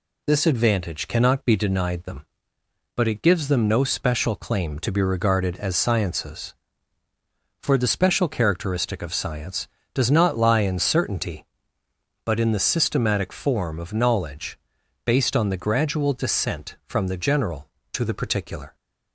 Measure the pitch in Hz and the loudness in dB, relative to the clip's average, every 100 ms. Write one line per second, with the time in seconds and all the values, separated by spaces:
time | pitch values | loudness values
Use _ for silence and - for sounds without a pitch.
0 | _ _ - 147 165 120 113 98 85 80 | _ _ 0 2 2 4 4 2 -2 -8
1 | - 117 123 135 - 107 101 95 90 87 | -2 2 2 2 2 2 2 0 0 -4
2 | - 69 - _ _ _ _ _ _ - | -6 -12 -14 _ _ _ _ _ _ -2
3 | 113 104 170 180 139 135 107 110 139 - | 0 2 4 4 2 2 4 2 2 0
4 | 127 120 - 110 - 107 82 73 - 98 | 0 0 -2 -4 -2 -2 -2 -2 -2 0
5 | 95 92 101 95 90 87 98 92 - 117 | 0 2 2 2 0 -2 -4 -2 0 0
6 | 98 - 80 76 - _ _ _ _ _ | 0 -2 -8 -12 -14 _ _ _ _ _
7 | _ _ _ _ _ _ - 135 123 - | _ _ _ _ _ _ 0 2 2 2
8 | 185 - - - 113 92 98 90 - 78 | 0 2 -2 2 0 0 -4 -4 -4 -6
9 | 85 - 85 76 80 - - _ _ - | -6 -6 -6 -6 -8 -10 -12 _ _ -2
10 | 117 151 170 123 113 113 101 92 - 160 | 2 4 4 2 2 4 2 0 0 0
11 | - 92 85 78 _ _ _ _ _ _ | 0 -4 -6 -10 _ _ _ _ _ _
12 | _ _ - 110 117 104 - 165 - 139 | _ _ -4 0 0 0 0 0 0 0
13 | 113 104 95 - 147 117 85 80 82 107 | 2 0 -2 -4 -2 0 -2 -4 -4 0
14 | 123 110 78 71 - - _ _ _ _ | 2 2 -2 -10 -14 -14 _ _ _ _
15 | - 127 123 123 104 95 107 117 151 156 | 0 2 2 0 0 0 0 0 0 0
16 | 143 127 123 - - 78 - - _ 117 | -2 0 -2 -2 -4 -6 -10 -18 _ -2
17 | 95 92 139 147 101 76 - _ _ - | -2 -2 0 0 0 -4 -10 _ _ -4
18 | 110 107 117 101 - 78 76 _ _ _ | -4 -2 -2 -4 -4 -10 -10 _ _ _
19 | _ | _